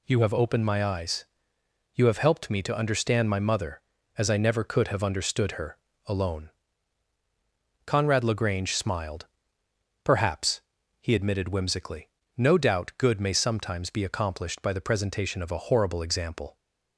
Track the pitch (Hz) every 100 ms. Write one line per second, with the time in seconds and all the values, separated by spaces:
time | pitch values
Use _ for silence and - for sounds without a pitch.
0 | - 127 107 113 117 120 110 101 101 90
1 | 87 - - _ _ _ _ _ _ -
2 | 120 107 147 160 - 101 90 107 110 104
3 | - 120 110 101 104 110 76 - _ _
4 | _ - 107 104 110 113 - - 107 101
5 | 101 95 - - 101 - 76 - _ _
6 | - 95 95 78 76 _ _ _ _ _
7 | _ _ _ _ _ _ _ _ - 147
8 | 147 135 117 107 110 95 95 - 110 87
9 | 78 78 - _ _ _ _ _ _ _
10 | - 117 104 - - - _ _ _ _
11 | - 110 101 98 90 98 92 92 - 80
12 | - _ _ - 127 180 135 92 87 -
13 | 127 104 98 92 123 110 - 87 87 110
14 | 98 - 104 87 85 - 101 95 - 110
15 | 101 98 98 92 85 85 - 123 98 85
16 | 82 90 82 - 71 _ _ _ _